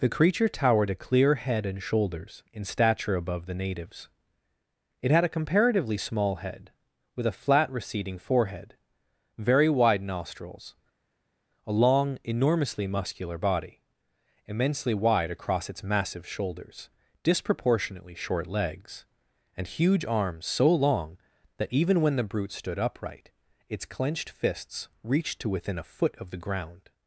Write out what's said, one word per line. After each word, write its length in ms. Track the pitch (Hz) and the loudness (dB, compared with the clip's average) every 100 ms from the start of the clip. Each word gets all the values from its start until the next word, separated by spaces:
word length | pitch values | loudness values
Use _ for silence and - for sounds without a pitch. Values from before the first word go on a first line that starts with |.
The 160 | 123 - | 0 4
creature 300 | 175 - 226 | 2 4 -2
towered 420 | - 135 110 104 | 2 4 4 2
a 60 | |
clear 400 | - - 127 135 | -2 0 4 4
head 280 | 139 - 110 | 2 0 -2
and 160 | 104 95 | -2 -6
shoulders 640 | - 110 101 85 85 - _ | -2 0 0 -4 -10 -18 _
in 140 | 107 | -10
stature 480 | 98 - 113 113 - | -8 2 2 2 0
above 320 | 92 85 87 | -2 -2 -6
the 80 | 87 | -4
natives; 560 | 90 95 92 85 - - _ _ _ _ _ _ _ _ _ | -4 -4 -6 -8 -16 -20 _ _ _ _ _ _ _ _ _
it 120 | 127 | 2
had 120 | 160 | 4
a 120 | 170 | 4
comparatively 600 | 160 156 185 240 214 117 | -2 0 4 4 2 0
small 420 | 104 - 110 101 90 | -4 -2 0 0 -2
head 340 | 95 - - _ _ _ _ | -6 -10 -18 _ _ _ _
with 120 | - 117 | -4 -4
a 100 | - | -2
flat 320 | - 139 156 | 2 2 2
receding 480 | 127 - 107 92 92 | -4 -6 -6 -4 -8
forehead, 560 | - 127 104 95 101 - _ _ _ _ _ - | 2 2 2 -4 -14 -20 _ _ _ _ _ -4
very 320 | 107 131 156 | 4 4 6
wide 320 | 139 117 101 | 6 4 4
nostrils, 760 | 98 92 85 - 90 90 - _ _ _ _ _ _ _ _ _ - | 0 -6 -8 -12 -14 -14 -20 _ _ _ _ _ _ _ _ _ -2
a 60 | |
long, 440 | 104 123 135 143 131 | 4 4 4 0 -4
enormously 640 | - 117 139 170 143 - 98 | -4 0 2 2 -2 -4 -2
muscular 520 | 98 92 - 87 85 | -2 -4 -8 -8 -2
body, 420 | 101 90 80 _ _ _ _ _ _ _ - | 0 0 -4 _ _ _ _ _ _ _ -8
immensely 480 | 107 135 147 127 | -2 -2 0 -2
wide 380 | 104 110 104 85 | 2 2 2 0
across 360 | 87 - 90 - | -6 -2 -2 -2
its 140 | 95 | -10
massive 420 | 98 104 95 90 | -2 0 0 -8
shoulders, 640 | - - 95 85 - - - _ _ _ | -10 -6 -6 -6 -14 -18 -20 _ _ _
disproportionately 880 | - - - 175 127 113 - 92 87 | 0 0 0 0 2 2 0 -10 -14
short 320 | 87 - 90 85 | -12 -2 -2 -2
legs, 580 | 104 87 87 - - _ _ _ _ _ - | -2 -2 -4 -16 -20 _ _ _ _ _ -10
and 100 | 92 | -8
huge 380 | - 170 190 | 0 2 2
arms 420 | 131 110 95 82 - | 2 0 0 -4 -8
so 260 | - 139 | 2 4
long 440 | 170 139 113 80 85 _ _ _ _ | 4 2 2 -2 -12 _ _ _ _
that 160 | - | -2
even 280 | 127 170 185 | 0 2 4
when 140 | 156 | 4
the 160 | 135 107 | 2 -2
brute 220 | 107 98 | -2 -4
stood 260 | - 95 90 | -6 -6 -4
upright 540 | 117 - 85 80 _ _ _ _ _ | -4 -4 -12 -12 _ _ _ _ _
its 160 | 104 | -10
clenched 460 | - - 131 160 - | -10 -4 -4 -2 -10
fists 560 | - 107 87 - - - _ | -2 -2 -2 -10 -14 -14 _
reached 380 | 113 143 - - | -2 -2 -2 -6
to 80 | 110 | -2
within 280 | 92 - 87 | -2 -2 -6
a 120 | - | -8
foot 260 | - 165 - | -2 -2 -2
of 120 | 90 | -12
the 140 | 95 | -8
ground. 460 | 101 95 82 87 _ _ | -4 -4 -6 -14 _ _